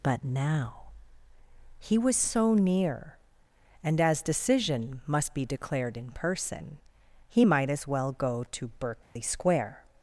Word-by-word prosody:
But 135 Hz, 0 st, 0 dB
now, 135 Hz, -1 st, -2 dB, 1.0 s
he 220 Hz, -, +1 dB
was 250 Hz, +2 st, +3 dB
so 225 Hz, -2 st, +4 dB
near, 185 Hz, -, +1 dB, 0.7 s
and 160 Hz, +2 st, +1 dB
as 160 Hz, -3 st, +4 dB
decision 150 Hz, -, 0 dB
must 150 Hz, -1 st, 0 dB
be 140 Hz, -2 st, -3 dB
declared 125 Hz, -2 st, -4 dB
in 120 Hz, +1 st, -11 dB
person, 165 Hz, 0 st, -5 dB, 0.5 s
he 240 Hz, +1 st, +6 dB
might 140 Hz, -, +5 dB
as 145 Hz, +1 st, -3 dB
well 135 Hz, -1 st, -2 dB
go 125 Hz, -2 st, -3 dB
to 125 Hz, -2 st, -7 dB
Berkeley 120 Hz, -1 st, -8 dB
Square. 170 Hz, -, 0 dB
145 Hz, 130 wpm, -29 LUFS, 130-175 Hz, 1.0 s, he